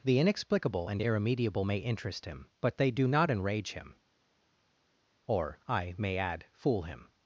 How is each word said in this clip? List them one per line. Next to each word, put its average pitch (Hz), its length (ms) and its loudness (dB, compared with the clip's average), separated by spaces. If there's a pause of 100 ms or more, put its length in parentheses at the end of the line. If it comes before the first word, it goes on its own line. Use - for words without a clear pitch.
The 131 140 4
inexplicable 135 720 2
and 101 160 0
irremediable 110 640 2
may 101 140 2
interest 110 480 -4
him, 67 240 -12 (100)
but - 180 0
they 135 140 4
do 127 160 2
not 151 240 2
enrage 101 420 -2
him, 67 220 -14 (1300)
or, 82 400 0
I 90 300 -2
may 95 200 0
add, 87 360 -4
fool 113 300 -2
him. 69 260 -12 (160)